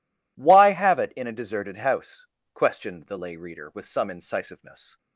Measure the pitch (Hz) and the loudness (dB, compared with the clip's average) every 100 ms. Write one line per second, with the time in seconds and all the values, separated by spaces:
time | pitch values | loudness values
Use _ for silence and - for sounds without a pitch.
0 | _ _ _ - 139 190 202 180 196 151 | _ _ _ -2 8 8 8 4 2 2
1 | 104 - 120 113 107 104 98 95 131 104 | -2 -4 -8 -8 -6 -6 -6 -4 -2 -2
2 | - - _ _ _ - 190 - 107 87 | -6 -20 _ _ _ 0 0 0 -12 -12
3 | 73 98 87 82 87 82 76 101 - 139 | -12 -10 -10 -12 -14 -14 -14 -14 -6 -4
4 | 104 87 - 98 - - - - - _ | -4 -8 -6 -6 -8 -18 -20 -20 -20 _
5 | _ | _